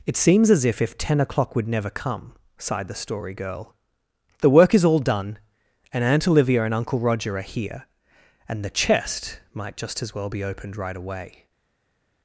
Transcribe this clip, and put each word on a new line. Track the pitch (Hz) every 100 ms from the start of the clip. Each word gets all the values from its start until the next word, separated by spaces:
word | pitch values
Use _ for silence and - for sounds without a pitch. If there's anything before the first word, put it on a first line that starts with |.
"It | - 120
seems | - 202 220
as | 180
if | 123 -
if | 113 -
ten | - 147
o'clock | 139 - 123
would | 123 110
never | 113 101
come," | - 135 104 113 - _ _
sighed | - 101 98
the |
Story | 98 - 104 95
Girl. | 95 95 90 107 _ _ _ _ _ _ _
"The | 147
work | 143 180
is | 220
all | 165 160
done, | 131 104 98 107 _ _ _ _ _
and | 123
Aunt | 120 147 185
Olivia | 156 131 123
and | 110
Uncle | 113 120 123
Roger | 117 113 110 98
are | 95
here, | - 101 - - _ _ _ _ _ -
and | 107
the | 101
chest | - - 170 - - - - _
might | 110 104 -
just | 113 -
as | 110
well | 104 101
be | 101
opened | 98 95 104
right | 101 92 92
away." | 92 95 90 - _ _ _ _ _ _ _ _